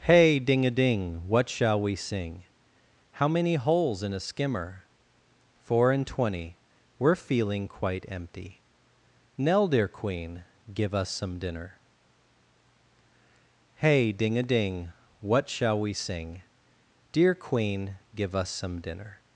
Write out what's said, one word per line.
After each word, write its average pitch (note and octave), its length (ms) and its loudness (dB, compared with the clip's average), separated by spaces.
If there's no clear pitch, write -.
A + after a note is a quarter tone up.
Hey E3 340 8
ding C3 260 4
a B2+ 60 4
ding, G#2+ 560 0
what A#2 200 4
shall A2 320 2
we G#2 160 0
sing? F2+ 460 -8
How - 160 0
many E3+ 260 2
holes D3 480 0
in G2+ 120 -2
a F#2+ 60 -4
skimmer? F#2+ 640 -6
Four A#2+ 280 4
and C3+ 160 0
twenty, F2 500 -2
we're D3 160 2
feeling G#2 540 -2
quite F#2 420 -4
empty; F#2 520 -12
nell F#3 300 2
Dear A#2+ 200 4
Queen, F2 540 -6
give G2+ 220 -2
us F#2+ 160 0
some F#2 260 -6
dinner. F2 360 -8
Hey C#3 360 4
ding A2 280 0
a B2 40 -2
ding, G2 460 0
what A2 280 0
shall A2 320 0
we G#2 140 -2
sing? F2 480 -8
Dear F3 240 4
Queen, G2 600 -2
give G2+ 180 -2
us F#2 160 0
some F2+ 320 -6
dinner. F2+ 400 -12